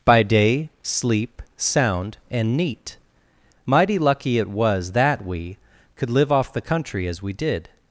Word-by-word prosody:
By 120 -2 +8
day, 110 +8 +3
sleep, 120 -1 -1 0.2
sound 95 +5 0
and 115 0 0
neat. 160 -7 -4 0.7
Mighty 180 +9 +4
lucky 140 -5 +1
it 105 - -1
was 100 -4 0
that 125 -1 +2
we 90 +1 -8 0.4
could 135 - -4
live 140 +3 +3
off 135 -2 +2
the - - -4
country 150 - -3
as 85 +2 -7
we 100 0 -6
did. - - -4
115 Hz, 150 wpm, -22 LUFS, 100-140 Hz, 0.7 s, By